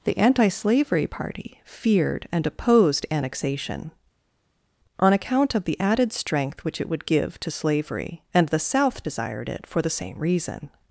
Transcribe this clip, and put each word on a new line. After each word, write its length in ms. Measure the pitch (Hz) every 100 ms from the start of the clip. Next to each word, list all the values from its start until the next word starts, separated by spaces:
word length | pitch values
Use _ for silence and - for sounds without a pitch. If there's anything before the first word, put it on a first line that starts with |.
The 140 | - -
anti 300 | 214 262 208
slavery 580 | - 208 254 294 165
party 560 | - - - - - - -
feared 640 | - 226 202 139 139 -
and 140 | 175 156
opposed 600 | - - 233 170 143 -
annexation, 800 | 156 131 - 139 143 - - 156 _ _ _ _ _ _ _ _ _ _ -
on 120 | 190
account 400 | 196 - 254 277
of 120 | 220
the 140 | - -
added 320 | 196 226 240
strength 500 | - - 151 135 -
which 180 | 160 -
it 80 | -
would 160 | 160
give 360 | - 151 - -
to 100 | -
slavery, 720 | - 156 151 156 110 - - _
and 160 | 180 160
the 100 | 156
South 440 | - 269 277 -
desired 480 | 156 - 113 113 123
it 180 | - -
for 140 | 170
the 100 | 160
same 300 | - 92 -
reason. 520 | 160 180 - - 143 _ _